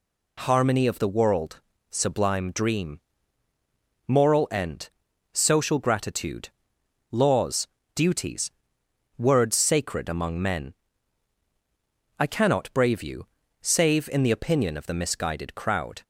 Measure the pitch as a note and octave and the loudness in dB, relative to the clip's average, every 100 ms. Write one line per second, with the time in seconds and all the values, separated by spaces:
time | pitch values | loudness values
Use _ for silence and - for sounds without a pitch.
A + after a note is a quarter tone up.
0 | _ _ _ - - B2+ C3 C3 B2+ - | _ _ _ -8 0 2 4 2 0 0
1 | G#2+ G#2 A2 F#2 D#2+ - _ _ _ - | -2 2 2 2 -2 -12 _ _ _ -4
2 | - F2 G2 F#2+ F#2 F2 A2 A2 E2 D2 | -4 0 0 0 -4 -2 -2 -2 -6 -12
3 | _ _ _ _ _ _ _ _ _ _ | _ _ _ _ _ _ _ _ _ _
4 | - C3+ C#3+ D3+ D3 G#2+ E2+ C#2 - _ | 2 4 6 4 0 -2 -4 -8 -16 _
5 | _ _ _ - - D#3 - D3 B2 G#2+ | _ _ _ -2 2 2 2 0 0 -2
6 | - - D#2+ A#1 - _ _ _ _ _ | -2 -8 -8 -8 -14 _ _ _ _ _
7 | _ A2+ C#3+ B2+ D#2 - - _ _ - | _ 2 4 4 0 -4 -8 _ _ 0
8 | E3+ - D#2 - - _ _ _ _ _ | 0 0 -4 -8 -10 _ _ _ _ _
9 | _ - A#2+ C3 A2+ - - D#3 - D#2+ | _ -2 4 4 4 0 2 0 0 -8
10 | D#2 E2+ E2+ E2 F#2+ F2 C2+ - _ _ | -4 -4 -2 -2 -2 -2 -6 -16 _ _
11 | _ _ _ _ _ _ _ _ _ _ | _ _ _ _ _ _ _ _ _ _
12 | _ - D3 - G#3+ G2 - - B2 A2 | _ -6 -4 0 0 0 -2 0 2 0
13 | D2 C2 - _ _ _ - - E3 D#3 | -6 -12 -16 _ _ _ -2 2 4 2
14 | - C#3+ B2+ A2 - D#3+ F#2+ D2+ - E2+ | 0 0 2 0 0 0 0 -4 -6 -4
15 | F2 - E2+ D2+ D2 - - G2 B1 G#1+ | -4 -4 -4 -6 -10 -6 -4 -2 -4 -12